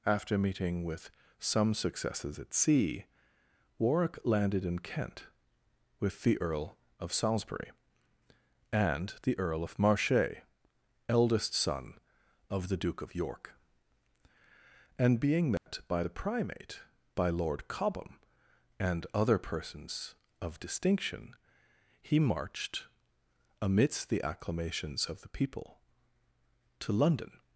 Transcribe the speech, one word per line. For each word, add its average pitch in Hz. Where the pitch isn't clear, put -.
After 104
meeting 92
with 80
some 110
successes -
at -
sea, 117
Warwick 160
landed 104
in 87
Kent, -
with -
the -
earl 80
of 90
Salisbury, -
and 92
the -
earl 82
of -
Marche, 104
eldest 117
son 65
of 95
the 95
duke 85
of -
York; 78
and 123
being 147
met -
by 87
the 85
primate, -
by 90
Lord 82
Cobham, -
and 87
other 107
persons -
of 82
distinction, -
he 151
marched, -
amidst 101
the 104
acclamations 80
of 80
the -
people, -
to -
London. 120